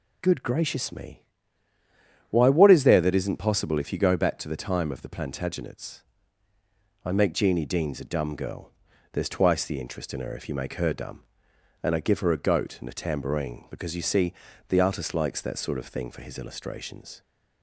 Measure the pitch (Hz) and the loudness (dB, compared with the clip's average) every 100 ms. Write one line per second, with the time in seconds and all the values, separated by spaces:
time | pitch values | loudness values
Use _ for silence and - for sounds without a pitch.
0 | _ _ 180 156 - 131 165 135 - - | _ _ 2 2 2 0 0 -4 -6 -10
1 | 69 69 _ _ _ _ _ _ _ _ | -12 -16 _ _ _ _ _ _ _ _
2 | _ _ _ 113 123 143 202 170 131 98 | _ _ _ 4 6 8 10 10 8 6
3 | 87 92 92 87 104 104 78 76 71 87 | 6 2 0 -2 0 -2 -2 -2 -2 0
4 | 92 90 90 - 78 78 - 90 80 67 | 2 2 0 -2 -10 -8 -2 -2 -2 -6
5 | - - 73 - 87 73 55 50 - - | -8 -6 -6 -4 -6 -6 -12 -14 -18 -18
6 | _ _ _ _ _ _ _ _ _ _ | _ _ _ _ _ _ _ _ _ _
7 | - 98 101 - 98 90 73 87 76 64 | -2 2 2 2 2 2 0 -2 -2 -6
8 | 65 82 76 73 64 50 - _ _ _ | -6 -4 -4 -4 -8 -8 -16 _ _ _
9 | _ - 76 - 92 80 - 71 62 - | _ -6 -4 4 4 4 -2 -6 -8 -12
10 | - 65 60 57 - 69 67 - 85 71 | -10 -8 -8 -8 -6 -6 -6 -2 -2 -2
11 | 50 50 _ _ _ _ _ _ 82 82 | -8 -12 _ _ _ _ _ _ -2 0
12 | 92 98 90 80 - 82 50 - 62 - | 0 2 2 0 2 0 -2 -10 -12 -8
13 | 87 76 67 76 67 58 - - 85 85 | -4 -4 -2 -2 -4 -10 -16 -10 -6 -6
14 | - 101 90 - - - _ 90 92 - | -2 0 0 -6 -20 -20 _ 2 2 0
15 | 80 82 76 - - - - 67 - 64 | -4 -2 -2 -4 -8 -6 -6 -6 -6 -8
16 | 60 - 65 64 57 - 58 53 - 50 | -8 -10 -12 -12 -12 -10 -10 -10 -12 -14
17 | - - _ _ _ _ | -16 -20 _ _ _ _